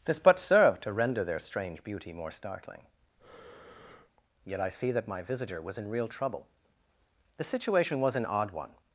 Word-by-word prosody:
This 160 -1 0
but 185 +3 +8
served 185 +3 +7
to 105 - -5
render 115 +3 +1
their - - -3
strange 90 -5 -7
beauty 100 -5 -10
more 80 -1 -9
startling; - - -11 1.6
yet - - -7
I 95 - 0
see 125 +7 -2
that 120 - -2
my 95 -2 -6
visitor 125 0 -6
was 85 - -9
in 105 -2 -8
real 115 +1 -2
trouble. 135 +3 -5 0.9
The - - -5
situation 180 - +1
was 135 -1 +2
an 115 -3 -1
odd 105 -1 -1
one. 80 -4 -9
115 Hz, 175 wpm, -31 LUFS, 95-135 Hz, 1.6 s, but